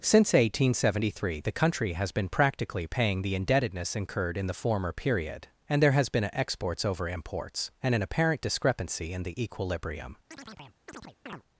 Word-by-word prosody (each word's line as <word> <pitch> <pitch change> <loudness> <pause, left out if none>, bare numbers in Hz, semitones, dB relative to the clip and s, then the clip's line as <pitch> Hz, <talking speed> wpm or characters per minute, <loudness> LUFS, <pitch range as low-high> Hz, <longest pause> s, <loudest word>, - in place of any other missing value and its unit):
Since 215 -1 +7
eighteen 125 +3 +5
seventy 105 -2 +1
three 85 -6 -4
the - - -2
country 160 - +1
has 95 +2 -3
been 100 -1 -2
practically 95 - +1
paying 100 -3 0
the 95 0 -2
indebtedness 95 -3 0
incurred 95 -4 -3
in 100 -1 -3
the 90 - -3
former 95 -3 -1
period; - - -3 0.2
and 145 0 +2
there 150 -1 +8
has 140 -3 +3
been 120 - +1
a 100 - -2
exports 95 -9 -2
over 95 -5 -2
imports, 85 -2 -5
and 130 -2 +2
an 115 - +2
apparent 160 +10 +1
discrepancy 80 +2 -1
in 90 - -5
the 90 +2 -8
equilibrium. 95 -6 -6
100 Hz, 165 wpm, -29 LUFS, 90-125 Hz, 0.2 s, there